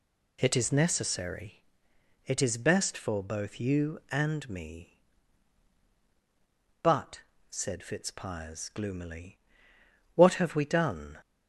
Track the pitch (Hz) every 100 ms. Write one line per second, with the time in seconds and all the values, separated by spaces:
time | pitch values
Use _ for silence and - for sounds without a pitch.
0 | _ _ _ - 135 131 113 139 170 -
1 | 113 - 90 85 107 - _ _ _ _
2 | _ _ - 131 127 117 135 190 - -
3 | - 104 98 107 101 - 120 143 147 160
4 | _ 135 151 156 135 92 78 82 87 _
5 | _ _ _ _ _ _ _ _ _ _
6 | _ _ _ _ _ _ _ _ 165 139
7 | - - _ _ _ - - 90 - -
8 | - - 98 85 80 80 - - 104 92
9 | 85 82 87 - _ _ - _ _ _
10 | _ - 180 - 175 151 143 170 160 82
11 | 73 73 _ _